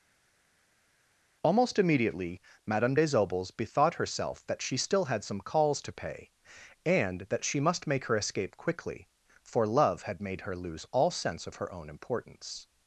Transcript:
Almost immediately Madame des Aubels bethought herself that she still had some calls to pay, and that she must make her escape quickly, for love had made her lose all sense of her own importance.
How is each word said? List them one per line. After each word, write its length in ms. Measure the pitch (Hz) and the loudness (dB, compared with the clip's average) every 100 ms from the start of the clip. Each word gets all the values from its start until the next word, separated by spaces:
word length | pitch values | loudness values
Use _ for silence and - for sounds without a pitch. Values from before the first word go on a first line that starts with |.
| _ _ _ _ _ _ _ _ _ _ _ _ _ _ | _ _ _ _ _ _ _ _ _ _ _ _ _ _
Almost 360 | 151 208 247 - | 4 4 4 4
immediately 640 | 180 143 110 87 90 90 - - - | 4 4 2 -2 -6 -8 -16 -12 -2
Madame 300 | 107 120 | 2 4
des 220 | 139 160 | 4 6
Aubels 360 | 131 95 90 92 | 4 4 0 -4
bethought 420 | - 107 - 156 | -6 -2 2 2
herself 480 | - 104 - 82 - - | 2 -4 -2 -6 -6 -8
that 140 | 104 | -6
she 140 | - | -4
still 300 | 127 - 196 | -4 0 0
had 180 | 156 110 | 0 -4
some 160 | - 101 | -4 -8
calls 420 | - 156 151 143 | -2 2 2 0
to 80 | - | -6
pay, 400 | - 82 - - _ - - - - | -10 -10 -10 -16 _ -20 -20 -20 -6
and 380 | 160 180 98 90 95 | 0 2 2 -4 -4
that 140 | 117 | -4
she 160 | - 147 | -2 0
must 260 | 147 175 | 0 0
make 200 | - 135 | -2 -4
her 100 | - | 0
escape 420 | 110 - - 92 - | 0 0 -4 -6 -4
quickly, 500 | - 165 - 65 - _ _ _ | -6 -4 -8 -12 -16 _ _ _
for 240 | - 127 107 | -4 0 2
love 340 | 123 127 85 | 4 4 2
had 160 | - 87 | -6 -6
made 220 | 101 95 | -6 -6
her 140 | - | -6
lose 300 | 90 90 78 - | -6 -6 -10 -4
all 200 | 123 165 | 0 2
sense 340 | - 117 85 | 0 -6 -6
of 100 | - - | -12 -8
her 140 | 101 | -8
own 180 | 90 76 | -8 -12
importance. 760 | 73 - 120 - - - - - _ | -14 -6 -6 -6 -18 -14 -14 -16 _